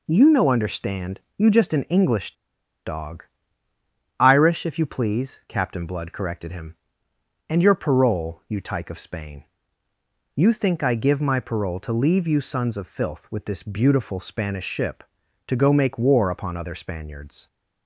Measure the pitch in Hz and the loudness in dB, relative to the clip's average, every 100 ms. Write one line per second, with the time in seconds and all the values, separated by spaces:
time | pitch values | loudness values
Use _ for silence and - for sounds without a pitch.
0 | - 170 294 294 151 123 107 - 104 98 | 0 6 6 6 4 2 0 -4 -4 -4
1 | 90 95 _ - 214 214 190 151 - 185 | -6 -8 _ 0 4 4 4 -2 2 2
2 | 175 110 - _ _ _ _ _ - 80 | 4 2 -2 _ _ _ _ _ -8 -8
3 | 76 82 _ _ _ _ _ _ _ _ | -8 -12 _ _ _ _ _ _ _ _
4 | _ _ 131 139 160 165 170 151 156 - | _ _ 4 6 4 2 -6 -4 -4 -2
5 | 110 107 131 - _ 110 92 90 82 90 | -2 -2 -4 -12 _ -4 -4 -4 -6 -6
6 | 85 - 92 85 85 87 80 - _ _ | -8 -6 -6 -6 -10 -10 -14 -18 _ _
7 | _ _ _ _ _ 165 185 196 - 131 | _ _ _ _ _ 2 2 2 2 2
8 | 127 92 82 82 _ 104 - 92 85 85 | 4 2 -4 -10 _ -6 -4 -8 -6 -12
9 | - 82 76 71 - _ _ _ _ _ | -10 -12 -12 -16 -18 _ _ _ _ _
10 | _ _ _ - 196 220 196 170 139 117 | _ _ _ 0 0 2 -2 0 0 0
11 | 131 143 143 127 - 110 98 90 - 113 | 0 0 0 -2 -2 -4 -2 -4 -4 0
12 | 143 190 170 147 - 131 123 107 92 - | 2 0 0 -2 -2 -4 -2 -4 -10 -6
13 | 101 78 _ 107 - 95 - 101 131 135 | -6 -6 _ -8 -6 -8 -6 0 2 2
14 | - 95 - - 101 98 - - 104 - | 0 -8 -6 -6 -4 -4 -6 -4 -4 -6
15 | - _ _ _ - 123 139 143 135 - | -20 _ _ _ -6 2 4 4 2 0
16 | 123 135 95 90 92 87 85 82 - 82 | 2 4 2 -2 -6 -6 -6 -8 -10 -10
17 | 76 71 73 - - _ _ _ | -10 -14 -16 -18 -20 _ _ _